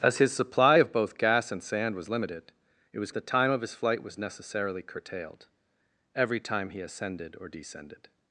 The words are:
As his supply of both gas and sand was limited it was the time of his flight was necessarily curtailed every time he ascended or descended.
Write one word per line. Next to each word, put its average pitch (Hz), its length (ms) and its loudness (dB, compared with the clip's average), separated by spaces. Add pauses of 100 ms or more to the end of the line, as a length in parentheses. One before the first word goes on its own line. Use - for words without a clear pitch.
As 127 140 4
his 131 160 6
supply 135 440 6
of 160 180 6
both 110 240 0
gas 113 340 2
and 95 120 -6
sand 107 340 -2
was 87 120 -10
limited 90 440 -4 (400)
it 110 60 -6
was 104 140 -4
the 113 80 -4
time 131 300 2
of 135 100 0
his 113 140 -8
flight 113 280 0
was 98 140 -12
necessarily 101 680 -6
curtailed - 640 -10 (720)
every 120 240 0
time 101 300 -4
he 98 100 -10
ascended 87 580 -8
or 92 100 -12
descended. 73 600 -16 (220)